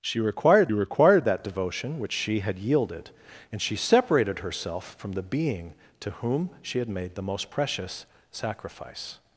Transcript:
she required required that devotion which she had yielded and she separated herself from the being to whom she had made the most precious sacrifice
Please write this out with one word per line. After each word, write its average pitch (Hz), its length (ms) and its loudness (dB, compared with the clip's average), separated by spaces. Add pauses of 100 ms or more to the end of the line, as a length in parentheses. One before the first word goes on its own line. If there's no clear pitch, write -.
she - 180 -4
required 151 520 6
required 139 540 6
that 98 200 0
devotion 95 540 -4
which 110 140 -6
she 107 280 -2
had 95 180 -4
yielded 107 520 -2 (420)
and 104 80 -8
she - 160 -4
separated 135 640 4
herself 90 600 -8
from 101 140 -8
the 92 100 -4
being 95 520 -4 (260)
to 101 100 -6
whom 139 400 -2 (120)
she - 160 -6
had 120 100 -2
made 90 260 -6
the 98 80 -6
most 95 300 -6
precious - 560 -6 (260)
sacrifice - 880 -10 (180)